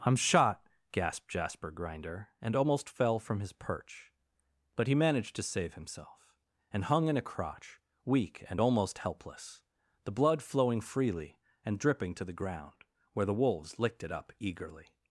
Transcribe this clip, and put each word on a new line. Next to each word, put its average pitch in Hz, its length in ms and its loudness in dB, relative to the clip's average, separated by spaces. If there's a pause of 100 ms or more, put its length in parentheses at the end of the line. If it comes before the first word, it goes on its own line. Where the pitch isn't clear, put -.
"I'm 127 120 6
shot!" 123 500 4 (260)
gasped - 380 -2
Jasper 82 400 -4
Grinder, 82 600 -8 (120)
and 113 140 -2
almost 143 340 2
fell 113 300 2
from 107 200 -4
his 101 140 -6
perch. - 580 -8 (640)
But 117 100 2
he 135 80 4
managed 147 400 2
to 98 80 -4
save 85 300 -4
himself, - 640 -16 (340)
and 101 140 -2
hung 160 240 2
in 147 80 2
a 120 40 2
crotch, - 600 -10 (240)
weak 127 440 0
and 87 120 0
almost 113 400 2
helpless, - 640 -10 (420)
the - 60 -4
blood 147 320 2
flowing 120 380 2
freely 101 580 -2 (260)
and 104 140 -2
dripping 113 360 0
to 95 100 -6
the 90 120 -10
ground, 85 480 -8 (280)
where 104 120 0
the 101 100 2
wolves 104 440 0
licked 113 240 0
it 85 80 -8
up 80 280 -8
eagerly. 82 560 -8 (160)